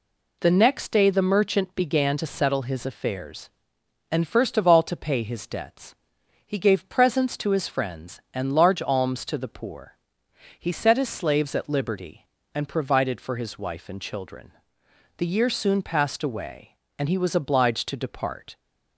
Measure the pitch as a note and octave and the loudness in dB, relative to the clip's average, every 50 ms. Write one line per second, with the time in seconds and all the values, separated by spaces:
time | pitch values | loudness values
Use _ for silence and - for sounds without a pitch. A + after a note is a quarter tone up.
0 | _ _ _ _ _ _ _ _ - E3+ F3+ F#3 A3 C4 C#4 - - - - G#3+ | _ _ _ _ _ _ _ _ 2 4 6 6 6 4 4 0 -10 0 2 4
1 | G3 G3 F3+ F#3+ F#3 F#3 F#3+ G3+ G#3+ - - G3+ F#3+ - _ - F3+ C#3+ D#3+ D3+ | 4 4 4 4 2 4 4 2 2 2 0 -2 -2 -2 _ -4 -2 0 0 0
2 | C#3+ C#3 C#3+ C#3+ E3 D3 - - D3 C#3 C3+ C3+ B2+ B2 C3+ B2 - C3+ - - | 2 2 0 -2 -4 -8 -2 0 0 2 2 0 -2 -4 -6 -4 -4 -8 -8 -4
3 | - A#2 G2+ F#2 D#2+ D2 - - - - _ _ _ _ _ _ _ _ _ _ | -4 -4 -4 -4 -8 -12 -14 -16 -20 -20 _ _ _ _ _ _ _ _ _ _
4 | _ _ - E3 E3+ - - A#3 C4 - - A3 F3 F3 E3+ E3 D#3+ - F3 - | _ _ -2 -2 -2 2 2 2 2 2 0 2 6 6 6 6 6 2 -6 -6
5 | - D3+ C#3+ A#2+ A2+ G2+ A#2+ A2 - _ - F#2 D2 C#2 _ - - - - _ | -2 -2 -2 -2 -2 -4 -6 -8 -8 _ -8 -8 -8 -10 _ -20 -20 -20 -20 _
6 | _ _ _ _ _ _ _ _ _ _ - F#3+ - G3+ F#3+ F3+ _ _ - - | _ _ _ _ _ _ _ _ _ _ -8 0 4 2 2 2 _ _ 2 4
7 | B3 B3+ - C4 C4 B3 - - - G#3 G3 G3 - - - - A2+ F#2 E2+ D#2+ | 4 4 4 0 -2 -2 -4 -4 -2 0 0 0 -2 -4 -4 -4 -4 -4 -6 -10
8 | D#2 F2 - - _ _ - B2+ C3 C3+ C#3 D3+ E3+ F#3 G3 - B2+ B2+ C3+ C3 | -14 -16 -18 -20 _ _ -6 -4 -2 0 4 6 6 6 4 2 -2 0 0 2
9 | C3 B2+ C3 - - - - B2+ B2 B2 _ - A#2+ G2 D#2+ C#2+ C2 - _ _ | 2 0 -2 -4 -6 -8 -6 -6 -6 -8 _ -12 -12 -10 -10 -12 -16 -18 _ _
10 | _ _ _ _ _ _ _ _ - - - _ - F3 F3 - - A3+ A#3 B3 | _ _ _ _ _ _ _ _ -20 -20 -20 _ -4 -4 -4 2 4 4 4 4
11 | C4+ - - - - D#3 D3 D3 D3 C#3 - C3 - - D3 C#3 A#2+ A#2 A2 F#2 | 2 -2 -4 -2 0 2 2 2 0 0 -2 -4 -2 0 -2 -2 0 -2 -6 -8
12 | F#2 D#2 - - _ _ _ _ _ _ _ D3 D3 - - E3+ C#3+ C3+ C#3+ C3 | -8 -14 -16 -18 _ _ _ _ _ _ _ -6 -6 -2 -2 -4 0 4 2 4
13 | C3+ C3 B2 A2 - - B2+ A#2 A#2+ G#2+ - - G2+ F2+ E2+ E2 - - F#2 G2 | 4 2 -2 -6 -6 -8 -6 -6 -6 -8 -8 -8 -8 -6 -6 -8 -10 -12 -12 -10
14 | - - - G2+ F#2+ - - B1 A1 - _ _ _ _ _ _ _ _ _ _ | -10 -8 -8 -8 -10 -10 -14 -18 -18 -20 _ _ _ _ _ _ _ _ _ _
15 | _ _ _ - F3 E3+ F3+ G#3+ A#3 B3+ - - - G3+ G3 G3+ F3+ - - D#3 | _ _ _ -6 -4 -2 0 0 0 0 0 0 0 0 0 0 -2 0 0 0
16 | C#3+ C3+ - - - C#3 A2 G#2 E2 C#2+ B1 - - _ _ _ _ _ _ - | 0 0 -2 -6 -6 -6 -4 -6 -8 -10 -12 -16 -20 _ _ _ _ _ _ -4
17 | C#3+ C#3 F#3 F#3 F3+ E3+ - F3 C#3+ - C#3+ C3 B2+ A#2+ A#2 - - - - A#2+ | -2 -2 0 0 0 0 0 -2 0 2 2 4 4 2 2 -2 -6 -8 -6 -6
18 | B2+ - - - - D#2+ - - - - - _ _ _ _ _ _ _ _ | -8 -8 -6 -8 -8 -8 -8 -10 -16 -20 -20 _ _ _ _ _ _ _ _